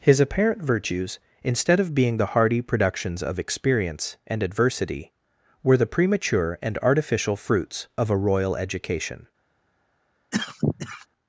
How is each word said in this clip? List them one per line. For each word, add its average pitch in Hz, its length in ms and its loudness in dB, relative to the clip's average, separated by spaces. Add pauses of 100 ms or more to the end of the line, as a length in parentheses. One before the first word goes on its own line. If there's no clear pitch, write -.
His 139 180 8
apparent 208 440 0
virtues, 95 560 -2 (240)
instead 135 360 2
of 180 140 -2
being 123 240 2
the 104 160 -2
hardy 113 280 2
productions 95 600 -2
of 80 160 -4
experience 92 880 -4
and 110 160 -4
adversity, 92 720 -2 (480)
were 131 160 6
the 120 80 4
premature 117 760 0
and 107 220 -6
artificial 123 540 2
fruits - 520 -2 (120)
of 113 100 0
a 104 80 2
royal 95 380 0
education. 92 720 -6 (2000)